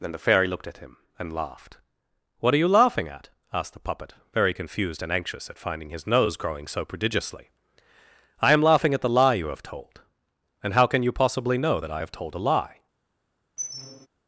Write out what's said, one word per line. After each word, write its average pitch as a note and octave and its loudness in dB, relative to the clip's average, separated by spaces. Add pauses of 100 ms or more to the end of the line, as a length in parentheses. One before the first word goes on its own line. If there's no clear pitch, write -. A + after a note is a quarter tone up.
Then F2 -6
the D#2+ -8
Fairy F#2+ 4
looked F2+ -6
at E2+ -14
him B1+ -18 (200)
and E2+ -8
laughed. D#2+ -8 (640)
"What B2 2
are C#3+ 2
you D#3+ 2
laughing G3 4
at?" C#2 -16 (240)
asked E2+ -4
the - -18
puppet, - -8 (180)
very G2 2
confused F2 -6
and E2+ -6
anxious - -4
at - -16
finding D#2+ -8
his E2 -10
nose G#2+ 2
growing D2+ -6
so E2+ -6
prodigiously. - -6 (880)
"I B2+ 4
am D3+ 6
laughing D#3 6
at C3 -2
the A#2+ 0
lie B2+ 6
you E2+ -2
have C#2+ -6
told." - -14 (600)
"And G2 -4
how B2 6
can B2+ 0
you A#2+ 2
possibly B2 0
know C3 0
that D2+ -8
I D#2 -4
have - -6
told D#2+ -10
a - -6
lie?" A2+ -2 (1500)